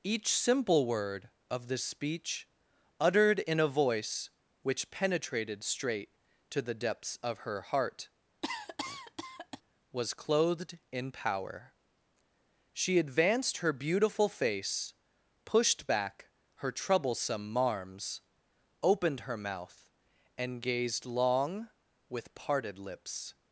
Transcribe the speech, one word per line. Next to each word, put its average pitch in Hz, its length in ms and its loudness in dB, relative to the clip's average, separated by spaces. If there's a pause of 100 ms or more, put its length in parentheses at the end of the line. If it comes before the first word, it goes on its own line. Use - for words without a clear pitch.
Each 214 260 0
simple 190 580 4
word 101 420 -2 (220)
of 120 160 -4
this 123 160 -2
speech, - 680 -6 (500)
uttered 202 380 6
in 160 220 0
a 156 80 6
voice 131 640 0 (320)
which - 260 0
penetrated 117 760 -2
straight 113 460 -2 (400)
to 147 100 -2
the 120 140 -4
depths 110 460 -4
of 117 200 -4
her 104 220 -6
heart, - 480 -2 (1800)
was 120 220 -4
clothed 165 640 2 (140)
in 131 200 -4
power. 98 640 -4 (1000)
She 185 260 2
advanced 165 580 2
her 165 160 2
beautiful 190 560 2
face, - 640 -2 (520)
pushed - 420 2
back 104 440 -2 (260)
her 131 180 -4
troublesome 123 800 0
marms, 101 680 -2 (640)
opened 170 400 2
her 123 160 -6
mouth, 98 520 -8 (480)
and 123 240 -4
gazed 123 440 -2
long, 131 640 0 (400)
with - 260 -8
parted 117 420 -2
lips. - 580 -10 (160)